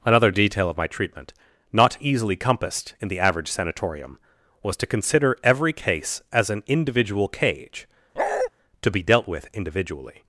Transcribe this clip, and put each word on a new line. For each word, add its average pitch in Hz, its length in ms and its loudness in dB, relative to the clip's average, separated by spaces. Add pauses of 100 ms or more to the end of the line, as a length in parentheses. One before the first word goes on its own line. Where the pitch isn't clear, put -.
Another 113 260 6
detail 98 380 2
of 80 80 -6
my 82 100 -2
treatment - 460 -8 (400)
not 113 260 4
easily 117 360 0
compassed - 640 -4
in 107 80 -8
the 92 120 -6
average 85 300 2
sanatorium 78 680 -6 (460)
was 98 140 -4
to - 80 -2
consider 131 580 0
every 143 300 4
case - 480 -4 (100)
as 113 180 2
an 104 180 -4
individual 120 600 0
cage, - 600 -4 (960)
to - 80 2
be 98 120 -2
dealt 113 240 4
with 80 260 -8
individually. 82 600 -6 (160)